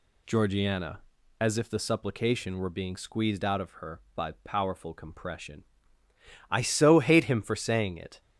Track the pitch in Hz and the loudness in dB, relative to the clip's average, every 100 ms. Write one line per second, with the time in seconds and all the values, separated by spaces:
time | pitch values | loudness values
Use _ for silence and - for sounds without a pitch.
0 | _ _ - 113 104 98 98 95 80 - | _ _ -2 0 2 2 0 -2 -6 -12
1 | - _ _ _ 113 107 117 107 - 110 | -20 _ _ _ -2 -2 -4 -6 -4 -4
2 | 101 - 117 123 101 92 92 87 92 90 | -4 -4 -2 -2 -4 -6 -6 -6 -8 -8
3 | - 110 110 101 101 98 92 - 80 80 | -8 -2 -2 0 -2 -2 -4 -12 -14 -14
4 | _ - 80 - - 104 95 87 82 82 | _ -8 -8 -10 -6 -4 -2 -6 -12 -14
5 | 80 - 90 80 - 76 _ _ _ _ | -16 -12 -12 -10 -14 -18 _ _ _ _
6 | _ _ - - - 101 120 - 151 160 | _ _ -20 -20 0 0 2 6 8 8
7 | 120 160 - 117 - 110 - 113 101 82 | 8 6 6 -2 -2 -6 0 0 0 -6
8 | - - _ | -14 -20 _